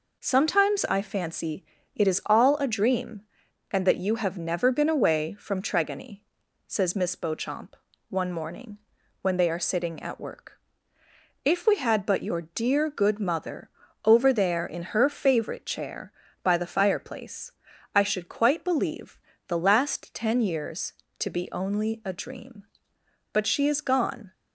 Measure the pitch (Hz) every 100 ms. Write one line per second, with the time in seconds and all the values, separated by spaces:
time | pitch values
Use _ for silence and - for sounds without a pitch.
0 | _ _ - 254 311 403 403 403 - 196
1 | 208 196 170 - 165 156 _ _ _ -
2 | 196 180 - 220 262 294 254 214 220 240
3 | - 196 _ _ _ _ _ 190 185 -
4 | 185 220 214 180 165 175 247 254 302 311
5 | 190 156 156 202 - 190 - 180 156 139
6 | - 196 _ _ _ _ _ - 180 190
7 | 180 - 165 156 - 139 - _ _ _
8 | _ 185 180 170 160 175 - 208 _ _
9 | _ _ 190 180 175 170 - 180 170 165
10 | - - 135 - - _ _ _ _ _
11 | _ _ _ _ 277 349 - 381 254 220
12 | 202 190 190 170 165 - 233 277 302 -
13 | 208 208 185 165 - 147 - _ - _
14 | - 233 269 220 185 170 170 175 175 214
15 | 285 - 269 254 226 - - - 139 -
16 | 196 _ _ _ 190 175 175 - 202 156
17 | - - - - - _ _ - - 202
18 | 202 - 175 - 233 330 - 330 175 -
19 | - _ _ _ _ 170 180 220 285 -
20 | - - 226 247 214 160 147 175 - _
21 | _ _ 180 180 175 180 190 208 214 220
22 | 196 170 - - - - - _ _ _
23 | _ _ _ 214 208 - 285 294 - 262
24 | 175 - 185 _ _